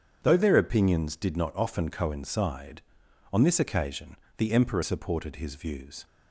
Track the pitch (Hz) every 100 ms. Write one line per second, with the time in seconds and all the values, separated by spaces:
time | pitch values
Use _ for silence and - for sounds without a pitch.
0 | _ _ 135 180 208 156 - 113 98 85
1 | 78 - 98 82 82 92 113 - 82 -
2 | 85 73 69 - 92 67 71 - _ _
3 | _ _ - 98 156 170 - 95 71 -
4 | 76 - _ - 110 117 123 104 78 87
5 | - 82 78 73 76 71 82 69 67 -
6 | - _ _